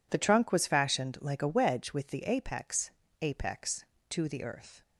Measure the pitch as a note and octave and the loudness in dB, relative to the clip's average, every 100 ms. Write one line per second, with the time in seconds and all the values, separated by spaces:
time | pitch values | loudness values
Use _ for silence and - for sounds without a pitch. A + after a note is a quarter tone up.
0 | _ E3 - A3 A#3+ F3+ - D3 C#3 - | _ 0 6 6 6 0 4 2 2 0
1 | C3 B2 C#3+ C#3+ D3 F#3+ A3+ B2+ - D3 | -2 -6 -6 -2 0 4 2 2 -2 -6
2 | C#3 C#3 - C4 - B2+ - - - _ | -4 -6 -2 -2 -2 -8 -4 -6 -6 _
3 | _ _ D#3 C3+ F#2+ G#2 - - - _ | _ _ -4 -2 -6 -4 -6 -8 -10 _
4 | _ - D#3 C#3 B2 - - - _ | _ -2 -2 -4 -6 -8 -16 -20 _